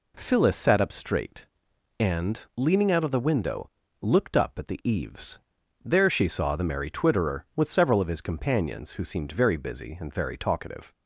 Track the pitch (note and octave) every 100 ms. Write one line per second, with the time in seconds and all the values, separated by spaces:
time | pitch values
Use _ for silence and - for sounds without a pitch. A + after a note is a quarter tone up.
0 | _ - - B3 A#2+ - - G2+ G2+ -
1 | - F2 G1+ - - _ _ _ _ _
2 | G#2 E2+ F2+ A2+ - - C#3 G3 G3+ E3+
3 | D#3 B2+ C3 D3 D#2+ G#1 - _ _ _
4 | G2 E3 - - - - - F2+ A#2+ G2+
5 | A1+ - - - _ _ _ _ - F3+
6 | F#3+ - F#2 - D2 D2+ F2 C#2+ C#2+ -
7 | E3 G#2+ D#2 C#2 - - D#3 - D#3+ G#2+
8 | E2+ E2+ - D#2+ C#3 A#2+ D#2 A1 C2 -
9 | F2 F2 D2 D#2 B2 D#2+ B1+ A#1+ A1+ E2+
10 | D#2 F2+ C2+ - - E2 - G1+ - _